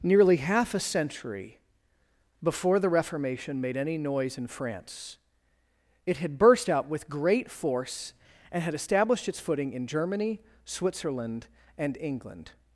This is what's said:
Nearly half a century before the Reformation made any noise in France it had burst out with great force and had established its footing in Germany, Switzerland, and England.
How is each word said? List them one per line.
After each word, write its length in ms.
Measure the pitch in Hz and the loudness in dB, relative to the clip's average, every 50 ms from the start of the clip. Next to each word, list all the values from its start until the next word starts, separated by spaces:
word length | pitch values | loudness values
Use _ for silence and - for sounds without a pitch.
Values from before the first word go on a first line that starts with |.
| - | 4
Nearly 340 | 175 190 202 202 185 180 | 6 8 8 10 8 8
half 360 | 143 131 165 202 233 240 - - | 4 4 0 2 2 2 0 -2
a 60 | 170 | -4
century 800 | - - - 180 151 147 - - - 123 104 98 95 110 - _ _ _ _ _ _ _ _ _ _ _ _ _ _ _ _ _ | -2 0 0 -2 -2 -2 -6 -10 -10 -8 -8 -8 -10 -12 -18 _ _ _ _ _ _ _ _ _ _ _ _ _ _ _ _ _
before 380 | 160 165 - - - 180 185 202 | -2 -2 -2 2 2 2 2 4
the 100 | 190 185 | 2 4
Reformation 720 | 170 165 156 - 170 151 139 131 127 123 - - 143 131 | 2 2 2 0 -6 -4 -4 -4 -4 -6 -6 -6 -6 -4
made 160 | 127 127 123 | -4 -2 -2
any 220 | 135 139 156 165 156 | -2 -2 -2 -4 -4
noise 380 | 147 143 139 135 131 131 131 | -2 -2 -2 -2 -2 -2 -4
in 100 | - 123 | -6 -10
France 720 | 117 - - 139 120 107 90 - - - - - - - _ _ _ _ _ _ _ _ _ _ _ _ _ _ _ _ _ _ | -10 -8 -6 -6 -6 -6 -8 -12 -14 -16 -14 -14 -16 -18 _ _ _ _ _ _ _ _ _ _ _ _ _ _ _ _ _ _
it 100 | - 175 | -4 -4
had 220 | - 175 160 143 131 | -4 -4 -6 0 8
burst 280 | 202 233 247 233 - | 8 8 8 8 4
out 200 | - 160 139 - | 2 2 2 0
with 200 | 139 156 147 - | 0 -6 -6 -6
great 440 | - 143 147 147 175 208 254 - - | -8 -6 0 2 2 2 2 0 -6
force 640 | - - - 151 127 123 127 - - - - - - _ - - - - - - | -10 -4 -2 0 0 0 -2 -6 -10 -12 -12 -14 -16 _ -20 -20 -20 -20 -18 -6
and 120 | 170 175 160 | -4 -4 -2
had 100 | 170 151 | -2 -4
established 560 | 151 - - 202 196 214 220 247 - - - | -4 -2 2 2 2 4 4 2 0 0 -6
its 100 | 175 - | -6 -6
footing 320 | - - 156 139 143 139 | -4 -2 -2 -2 -2 -4
in 140 | 107 127 127 | -4 -6 -6
Germany, 560 | 120 147 156 160 180 196 208 214 220 220 208 - - _ _ _ | -4 -2 -2 -2 -2 -2 -2 -2 -4 -4 -8 -12 -20 _ _ _
Switzerland, 800 | - - - 175 185 180 - - 156 135 123 117 113 113 117 - - _ _ - _ _ | -12 -6 -2 -2 -2 -2 -2 -4 -4 -4 -4 -4 -6 -6 -8 -10 -14 _ _ -20 _ _
and 180 | - 151 143 127 | -4 -4 -4 -4
England. 560 | - 175 151 139 117 - 104 - 87 78 - - _ _ _ _ | -4 -4 -4 -4 -6 -8 -12 -14 -14 -16 -18 -20 _ _ _ _